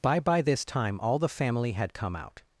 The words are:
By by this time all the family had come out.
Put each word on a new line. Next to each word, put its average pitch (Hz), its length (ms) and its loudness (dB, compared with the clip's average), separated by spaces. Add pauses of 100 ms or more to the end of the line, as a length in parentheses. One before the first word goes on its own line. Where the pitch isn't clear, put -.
By 143 180 2
by 170 220 2
this 139 240 2
time 104 340 0
all 120 200 0
the 160 100 2
family 120 440 0
had 98 200 -2
come 90 220 -4
out. - 260 -12 (180)